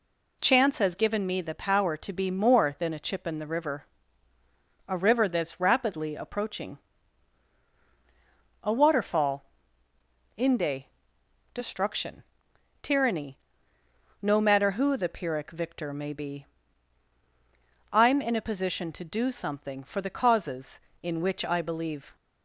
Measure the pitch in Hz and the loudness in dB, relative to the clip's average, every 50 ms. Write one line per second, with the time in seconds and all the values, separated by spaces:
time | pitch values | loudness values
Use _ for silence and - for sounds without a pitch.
0 | _ _ _ _ _ _ _ _ - - 262 254 262 277 269 - 220 185 175 - | _ _ _ _ _ _ _ _ 0 4 4 4 4 2 2 0 -2 -2 0 0
1 | 220 214 220 208 196 185 185 185 165 165 160 - - 196 196 202 202 175 156 - | 0 0 0 -2 -2 -2 -2 -4 -4 -6 -8 -6 -2 0 0 2 2 0 -2 -4
2 | - - 180 185 190 185 185 190 202 240 254 226 160 143 143 _ 170 165 160 151 | -8 -8 -4 -4 -2 -2 -2 2 4 6 6 6 6 4 0 _ -4 -4 -4 -4
3 | - - 202 185 _ 170 160 156 151 147 160 170 165 156 143 147 - _ _ _ | -4 -6 -6 -4 _ -6 -6 -6 -6 -4 -6 -4 -4 -4 -8 -8 -10 _ _ _
4 | _ _ _ _ _ _ _ _ _ _ _ _ _ _ _ _ _ - 190 175 | _ _ _ _ _ _ _ _ _ _ _ _ _ _ _ _ _ -6 -4 2
5 | 180 208 240 233 220 185 170 170 165 - - - 185 185 226 254 - 214 - 156 | 4 4 4 4 2 2 2 0 -2 -2 -4 0 4 4 4 4 2 -4 -2 -2
6 | 156 156 151 - - _ - 208 208 220 - - 147 92 139 - _ _ _ _ | -4 -4 -4 -6 -8 _ -4 -4 -4 -4 -6 -10 -10 -10 -12 -16 _ _ _ _
7 | _ _ _ _ _ _ _ _ _ _ _ _ _ _ _ _ _ _ _ _ | _ _ _ _ _ _ _ _ _ _ _ _ _ _ _ _ _ _ _ _
8 | _ _ _ _ _ _ _ _ _ _ _ _ - 208 220 247 294 311 320 254 | _ _ _ _ _ _ _ _ _ _ _ _ -4 -2 4 6 6 6 6 2
9 | - - - 165 147 143 135 139 _ _ _ _ _ _ _ _ _ _ _ _ | 0 0 2 2 2 2 0 -4 _ _ _ _ _ _ _ _ _ _ _ _
10 | _ _ _ _ _ _ _ - 247 269 254 214 180 151 139 135 - _ _ _ | _ _ _ _ _ _ _ 0 2 2 2 2 2 0 -2 -4 -8 _ _ _
11 | _ _ _ _ _ _ _ _ _ _ _ 247 247 - - - 190 208 - - | _ _ _ _ _ _ _ _ _ _ _ -8 -8 -8 -4 -2 -2 -2 -2 -6
12 | - - - - - _ _ _ _ _ _ _ _ _ _ _ - - 285 277 | -6 -6 -10 -12 -20 _ _ _ _ _ _ _ _ _ _ _ -2 0 2 2
13 | 269 247 196 156 143 139 131 _ _ _ _ _ _ _ _ _ _ _ _ _ | 2 2 0 -2 -4 -8 -14 _ _ _ _ _ _ _ _ _ _ _ _ _
14 | _ _ _ _ - 202 208 214 214 214 208 202 202 202 190 208 277 285 277 233 | _ _ _ _ 2 2 2 4 6 4 4 4 4 0 0 0 0 0 0 0
15 | 190 165 - - 185 170 156 151 147 - - 160 170 165 - - 156 143 143 143 | -2 -4 -4 -4 -4 -2 -2 -2 -4 -6 -6 -6 -6 -6 -6 -8 -8 -6 -6 -6
16 | 147 147 147 143 147 143 139 143 143 _ _ _ _ _ _ _ _ _ _ _ | -6 -6 -6 -6 -6 -8 -8 -10 -12 _ _ _ _ _ _ _ _ _ _ _
17 | _ _ _ _ _ _ _ _ _ _ _ _ _ _ _ _ _ _ - 214 | _ _ _ _ _ _ _ _ _ _ _ _ _ _ _ _ _ _ 4 4
18 | 233 247 269 285 226 233 233 226 - - 214 175 190 185 - - 180 165 151 - | 6 6 6 2 2 0 -2 -2 -2 -4 -4 -2 -2 -2 -2 -4 -6 -6 -6 -8
19 | 180 160 - 220 247 262 240 - - 160 143 139 _ 143 139 135 135 - - 202 | -12 -6 -2 -2 -2 -2 -2 -4 -6 -6 -6 -6 _ -10 -10 -10 -12 -6 -8 -6
20 | 180 190 - - - 240 233 214 - 147 127 131 135 - - - _ _ _ _ | -6 -6 -4 2 4 4 4 4 2 -4 -8 -8 -10 -12 -14 -16 _ _ _ _
21 | - 175 170 160 165 190 185 - - 165 175 175 165 165 165 160 165 160 151 143 | -6 -4 -2 0 0 -2 -2 -2 -2 -2 -2 -2 -2 -4 -4 -4 -4 -4 -4 -6
22 | - - - _ _ _ _ _ | -10 -16 -20 _ _ _ _ _